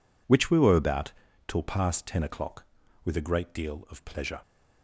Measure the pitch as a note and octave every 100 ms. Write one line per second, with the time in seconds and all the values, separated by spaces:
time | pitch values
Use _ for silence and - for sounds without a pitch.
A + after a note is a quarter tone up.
0 | _ _ - B2+ - E3 B2+ E2+ D2 C#2
1 | C#2+ - _ _ - F2 - G2+ F#2 -
2 | - F2+ D2+ - D2 - _ _ _ _
3 | - E2 D2+ F2 F2 - D#2 D2+ - -
4 | - - C#2+ - _ _ _ _